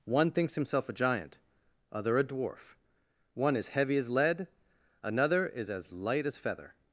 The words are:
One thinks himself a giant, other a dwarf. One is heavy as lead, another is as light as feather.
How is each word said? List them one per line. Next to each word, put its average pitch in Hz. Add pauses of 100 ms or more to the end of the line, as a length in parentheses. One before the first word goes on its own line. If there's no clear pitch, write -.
One 147
thinks 170
himself 139
a 117
giant, 117 (540)
other 110
a 139
dwarf. 131 (600)
One 135
is 104
heavy 139
as 123
lead, 160 (560)
another 147
is 110
as 95
light 113
as 143
feather. 87 (180)